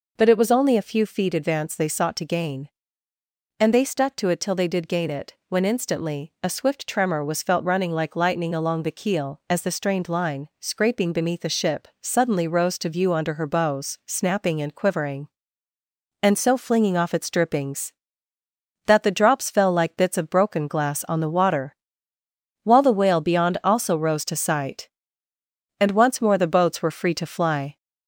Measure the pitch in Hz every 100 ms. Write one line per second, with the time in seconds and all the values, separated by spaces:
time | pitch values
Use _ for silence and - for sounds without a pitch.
0 | _ - 220 226 226 240 277 226 - 220
1 | 214 - 190 165 151 156 156 - 156 -
2 | 170 - 156 170 160 135 147 _ _ _
3 | _ _ _ _ _ _ 220 240 269 -
4 | 269 - 185 170 - 185 175 180 165 175
5 | 165 143 - _ _ 185 190 247 - -
6 | 165 143 147 _ 180 - 269 277 - -
7 | 190 156 147 156 - 175 170 190 180 160
8 | 156 170 175 175 165 165 160 165 156 -
9 | 214 175 139 143 _ 175 185 - 202 190
10 | 175 170 170 139 151 _ - - 208 -
11 | 170 165 160 175 165 - 170 147 _ _
12 | - 240 254 190 165 170 180 - 170 165
13 | 185 160 160 156 151 170 160 139 139 -
14 | - - 185 196 180 156 147 - 202 180
15 | 147 139 147 _ _ _ _ _ _ _
16 | _ _ 202 202 247 254 - 233 214 175
17 | 170 170 - 175 165 147 139 139 - _
18 | _ _ _ _ _ _ _ _ - 214
19 | 208 185 214 269 - - 190 175 165 -
20 | 180 - 160 185 208 165 147 160 147 147
21 | - 165 156 170 190 151 135 _ _ _
22 | _ _ _ _ _ _ 208 247 277 196
23 | 196 170 160 175 175 180 185 233 - 165
24 | 160 156 - 160 - 151 135 - - _
25 | _ _ _ _ _ _ _ _ 196 202
26 | 247 - 220 196 170 180 175 - 165 -
27 | 180 160 165 - 165 151 139 - _ _